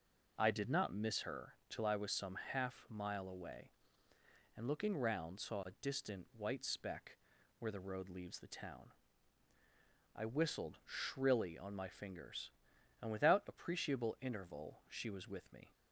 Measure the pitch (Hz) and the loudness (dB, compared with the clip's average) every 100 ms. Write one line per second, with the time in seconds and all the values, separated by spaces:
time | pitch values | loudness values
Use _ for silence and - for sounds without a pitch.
0 | _ _ _ - 110 107 104 156 190 101 | _ _ _ 4 6 6 2 4 2 2
1 | 110 - - 71 - - _ - 107 104 | 0 0 -2 -4 -6 -16 _ 0 2 2
2 | 101 - 95 98 - 135 127 - - 107 | 0 -2 -2 -4 -2 0 0 -4 -10 -2
3 | 104 101 95 92 85 62 - _ _ _ | 0 0 -2 -4 -6 -8 -12 _ _ _
4 | _ - - - - - 120 147 214 180 | _ -20 -20 -20 -16 -4 -2 0 2 4
5 | 117 98 82 95 - 104 92 - 139 - | 4 2 -2 -6 -2 -2 -2 -2 -2 -2
6 | - 95 - 110 107 131 - - 104 82 | -2 -6 -6 -2 0 0 -2 -2 -2 -4
7 | - - _ - _ _ 113 98 95 95 | -8 -20 _ -20 _ _ -2 -2 -2 -2
8 | 92 90 87 - - - 95 65 123 - | -2 -6 -6 -8 -10 -8 -8 -8 -14 -20
9 | _ _ _ _ _ - - - - - | _ _ _ _ _ -20 -20 -20 -20 -20
10 | _ - 113 131 160 - 80 - - - | _ -4 0 2 2 2 -4 -6 -10 -4
11 | - - 135 123 92 76 95 101 92 - | -4 4 6 6 4 -2 -4 -2 -4 -4
12 | 98 87 62 - - - - - - - | -6 -6 -6 -8 -8 -14 -20 -20 -20 -6
13 | 113 107 147 196 - - - 175 - 131 | -2 6 8 8 4 -6 -4 -2 0 2
14 | 117 - 131 110 87 73 78 - - - | 2 0 -2 -2 -4 -6 -8 -10 -12 -4
15 | 117 98 - 98 - 60 - _ _ | -4 -4 -4 -8 -8 -18 -18 _ _